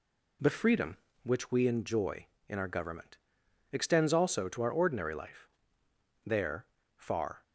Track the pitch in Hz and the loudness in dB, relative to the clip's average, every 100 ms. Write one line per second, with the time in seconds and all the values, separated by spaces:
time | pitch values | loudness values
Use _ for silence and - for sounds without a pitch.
0 | _ _ _ _ 143 - 226 226 78 - | _ _ _ _ 0 2 2 2 0 -8
1 | _ _ 117 123 - 123 123 117 101 113 | _ _ -2 -2 2 2 4 2 0 0
2 | 90 - - _ _ 101 95 87 82 82 | 0 -4 -14 _ _ -6 -4 -4 -6 -10
3 | - - _ _ _ _ _ 135 - 165 | -14 -20 _ _ _ _ _ -8 2 4
4 | 156 160 180 - 92 - 117 139 180 123 | 4 2 2 0 -4 -2 -2 2 0 0
5 | 80 78 78 - - _ _ _ _ _ | -4 -6 -10 -16 -20 _ _ _ _ _
6 | _ _ - 110 82 76 - _ _ _ | _ _ -2 -2 -2 -6 -12 _ _ _
7 | - 90 73 - _ | -6 -4 -4 -8 _